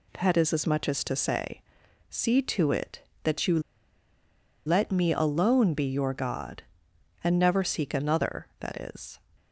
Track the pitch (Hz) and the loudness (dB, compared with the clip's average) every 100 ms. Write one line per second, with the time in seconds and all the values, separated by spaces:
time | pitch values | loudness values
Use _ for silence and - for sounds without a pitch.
0 | _ - 190 170 160 156 160 151 - 143 | _ -2 2 4 2 0 0 0 -2 -4
1 | - 131 - 123 50 - _ _ _ _ | -4 -4 -2 -2 -4 -12 _ _ _ _
2 | _ - - 254 262 - 151 131 - - | _ -4 2 2 0 0 2 0 -4 -12
3 | _ _ - 151 - 165 - _ _ _ | _ _ -2 0 0 0 -2 _ _ _
4 | _ _ _ _ _ _ 151 175 - 185 | _ _ _ _ _ _ 0 0 2 2
5 | 175 - 156 147 202 262 202 151 139 135 | 2 2 0 2 2 4 2 2 -2 0
6 | 135 135 131 117 64 - - _ _ _ | -2 -2 -4 -4 -8 -12 -18 _ _ _
7 | _ _ 175 175 180 190 185 - 143 139 | _ _ 0 4 4 2 -2 -4 -2 -2
8 | 147 160 143 - - _ - - - - | 0 0 0 -4 -12 _ -10 -8 -10 -12
9 | - - _ _ _ | -18 -18 _ _ _